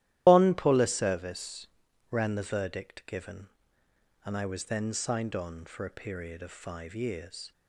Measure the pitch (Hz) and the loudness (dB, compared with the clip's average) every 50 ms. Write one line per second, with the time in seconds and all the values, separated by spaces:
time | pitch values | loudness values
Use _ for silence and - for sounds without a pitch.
0 | _ _ _ _ _ 180 180 180 185 190 180 - - 151 135 127 120 - - - | _ _ _ _ _ 10 10 10 8 6 2 4 4 4 6 6 4 2 2 0
1 | 117 98 92 85 90 90 90 - - - - - - _ _ _ _ _ _ _ | 0 0 0 0 -4 -10 -10 -10 -12 -12 -14 -16 -18 _ _ _ _ _ _ _
2 | _ _ - 117 110 107 104 104 98 - 107 101 98 92 - 98 98 - - - | _ _ -2 -2 0 0 -2 -4 -4 -4 -4 -4 -4 -4 -6 -8 -10 -10 -20 -20
3 | _ - - 92 - - 95 92 98 - _ _ _ _ _ _ _ _ _ _ | _ -8 -10 -8 -8 -10 -14 -14 -16 -20 _ _ _ _ _ _ _ _ _ _
4 | _ _ _ _ _ 104 101 101 101 98 95 92 - - 113 107 107 110 107 - | _ _ _ _ _ -6 -4 -4 -4 -4 -6 -8 -6 -4 -4 -2 -2 -2 -4 -4
5 | - - 120 113 113 110 98 98 87 87 82 82 82 - - - 101 92 _ - | -2 -2 -2 -2 -2 -2 -4 -4 -6 -6 -10 -12 -14 -14 -10 -8 -10 -8 _ -10
6 | - 110 95 90 85 85 82 85 90 82 - - - - 87 85 82 82 95 113 | -10 -8 -8 -8 -8 -10 -10 -12 -14 -14 -14 -14 -12 -10 -10 -10 -12 -10 -8 -6
7 | 123 120 95 82 85 87 - - - - _ _ _ | -4 -4 -4 -6 -10 -12 -14 -16 -16 -16 _ _ _